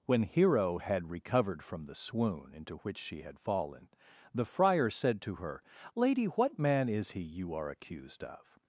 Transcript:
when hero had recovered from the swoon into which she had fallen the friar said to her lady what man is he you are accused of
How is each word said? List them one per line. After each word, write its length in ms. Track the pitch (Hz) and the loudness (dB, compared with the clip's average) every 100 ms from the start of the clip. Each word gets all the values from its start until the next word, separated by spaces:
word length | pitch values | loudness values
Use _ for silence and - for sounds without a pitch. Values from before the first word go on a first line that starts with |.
| - | 4
when 160 | 123 | 2
hero 560 | 104 170 185 127 95 87 | 4 4 6 6 2 0
had 320 | - 95 85 | 0 -2 -2
recovered 500 | 87 - 127 101 78 | -8 2 2 2 -4
from 240 | - 87 | -8 -10
the 80 | 73 | -10
swoon 600 | 69 - 113 113 80 67 | -12 -6 0 0 -2 -10
into 240 | 78 80 - | -16 -12 -8
which 200 | 104 - | -8 -8
she 260 | - 78 | -10 -10
had 140 | 76 67 | -12 -10
fallen 520 | - 98 76 65 65 _ - - - | -2 -2 -2 -8 -20 _ -20 -20 -8
the 120 | 123 | -4
friar 440 | 117 - 190 180 117 | -4 4 4 6 2
said 320 | - 131 107 | 2 0 0
to 120 | - | -4
her 260 | 90 85 69 _ - - | -6 -8 -8 _ -20 -10
lady 320 | - 247 269 | 0 2 2
what 320 | 214 - 269 339 | 0 2 0 2
man 300 | 147 139 127 | 2 4 2
is 240 | 107 101 | 0 -2
he 100 | 98 | -6
you 320 | 82 82 90 | -6 -6 -4
are 160 | 78 73 | -4 -4
accused 540 | 69 - 80 67 - | -8 -10 -12 -12 -14
of 340 | 64 - _ _ | -14 -14 _ _